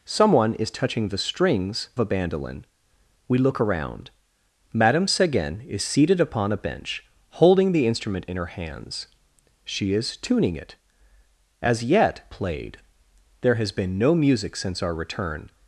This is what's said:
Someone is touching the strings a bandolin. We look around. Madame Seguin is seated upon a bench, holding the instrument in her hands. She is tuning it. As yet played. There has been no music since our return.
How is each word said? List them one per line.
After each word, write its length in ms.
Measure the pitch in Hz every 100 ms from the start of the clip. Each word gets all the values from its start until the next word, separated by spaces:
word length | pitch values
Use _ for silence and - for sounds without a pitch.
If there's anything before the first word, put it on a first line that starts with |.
Someone 500 | - - 220 147 110
is 160 | - 110
touching 380 | - 127 - 104
the 80 | 98
strings 720 | - - 180 110 92 110 - -
a 60 |
bandolin. 600 | 107 95 87 80 64 69 - _ _ _ _ _ _
We 100 | 127
look 220 | 131 -
around. 500 | 107 85 65 57 - _ _ _ _ _ _
Madame 340 | 113 113 147 190
Seguin 540 | - 185 120 73 101
is 240 | 131 101
seated 360 | - - 151 185
upon 300 | 151 110 101
a 40 | 104
bench, 500 | 80 62 - - _ _ _
holding 420 | - 170 190 190
the 140 | 170 117
instrument 380 | 117 110 92
in 120 | - 90
her 100 | 87
hands. 600 | - 82 60 - - - _ _ _ _ _
She 280 | - - 98
is 240 | 101 117 -
tuning 400 | - 247 127 80
it. 180 | - - _ _ _ _ _ _ _ _
As 200 | 117 117
yet 460 | 117 196 127 - _
played. 480 | - 95 73 55 - _ _ _ _ _ _
There 140 | 127 117
has 160 | 107
been 260 | - 95 95
no 160 | 123
music 420 | 170 143 123 87 -
since 260 | 101 90
our 120 | 90
return. 560 | 80 80 - 87 76 - _